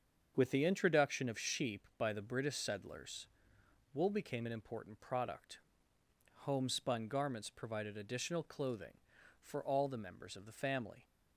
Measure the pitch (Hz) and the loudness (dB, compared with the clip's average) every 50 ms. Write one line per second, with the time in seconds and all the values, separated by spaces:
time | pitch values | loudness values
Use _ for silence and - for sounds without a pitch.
0 | _ _ _ _ _ _ _ - 127 - - 135 147 175 196 - - 180 156 151 | _ _ _ _ _ _ _ 4 4 4 4 4 4 4 4 4 4 6 8 8
1 | 143 - - - 135 120 107 - - - - - 156 120 101 101 _ - _ _ | 6 6 2 -2 0 -2 0 -2 -2 -2 0 0 0 0 -2 -4 _ -18 _ _
2 | 117 110 104 104 101 113 127 127 139 147 131 - - - 107 98 98 87 78 73 | 0 0 0 -2 -4 -2 0 0 0 0 -2 -2 -2 -2 -2 -2 -4 -8 -10 -10
3 | 65 - - - - - _ _ _ - - - - - - _ _ _ - 135 | -10 -10 -10 -12 -12 -14 _ _ _ -20 -20 -20 -20 -20 -20 _ _ _ 0 0
4 | 170 208 208 214 - - 131 117 117 117 117 113 - - 120 110 - - 107 _ | 2 2 2 0 -2 -2 -4 -2 -2 -2 -4 -6 -6 -6 -8 -8 -8 -10 -14 _
5 | - - 131 127 123 113 73 - - - - - _ _ _ _ _ _ _ _ | -6 -2 0 0 0 0 -4 -10 -12 -18 -20 -20 _ _ _ _ _ _ _ _
6 | _ _ _ _ _ - - - - 147 139 135 131 123 - - - 135 123 113 | _ _ _ _ _ -20 -20 -8 -2 0 0 2 2 0 0 0 2 2 2 2
7 | 113 107 - 139 143 143 123 110 101 - _ - - 110 113 107 107 107 101 107 | 0 0 0 0 2 2 -2 -4 -6 -8 _ -8 -6 -2 -2 -2 -2 -2 -4 -8
8 | 101 101 120 123 - - 170 165 156 - - - 139 131 120 98 85 53 - - | -6 -4 -4 -4 -2 0 -2 -2 -2 -4 -4 -2 0 0 0 -2 -6 -12 -14 -20
9 | - _ - - - - - - - - - 143 - 139 139 139 143 139 131 113 | -20 _ -20 -20 -20 -20 -20 -20 -14 -6 -6 -4 0 4 4 4 4 2 0 -4
10 | 104 90 90 - - 98 - 98 98 110 - - - 135 135 131 113 98 - 120 | -6 -8 -10 -12 -12 -12 -12 -12 -12 -14 -6 -2 0 2 2 2 0 -2 -8 -14
11 | - _ _ _ _ _ _ | -20 _ _ _ _ _ _